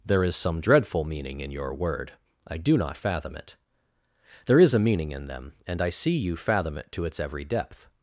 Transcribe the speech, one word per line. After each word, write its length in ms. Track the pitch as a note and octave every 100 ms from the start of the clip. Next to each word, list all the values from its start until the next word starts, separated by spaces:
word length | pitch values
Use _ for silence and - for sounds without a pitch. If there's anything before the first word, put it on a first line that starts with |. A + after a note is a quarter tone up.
'There 180 | - G2
is 120 | F2+
some 260 | - F2+ E2
dreadful 440 | F2+ C#3+ - E2+
meaning 340 | D#2 D#2 C2+ C#2
in 120 | C#2
your 220 | C#2 C2+
word. 400 | C#2 E2+ C2 C2+ - _ _ -
I 100 | D#2+
do 200 | G2 D3+
not 200 | D2+ -
fathom 380 | G#2 E2+ -
it.' 200 | D2+ - - _ _ _ _ _ _ _ -
'There 160 | - C#3
is 120 | F3
a 60 | A2+
meaning 320 | A2 F#2+ D#2
in 160 | C#2 C#2
them, 280 | C2 C2+ - -
and 140 | F2
I 80 | F2+
see 280 | - D#3+ E3+
you 200 | F#2 E2
fathom 400 | - G#2 E2 D2
it 140 | -
to 120 | -
its 140 | E2 -
every 240 | D2+ D2
depth. 460 | C#2+ A#2 - - - _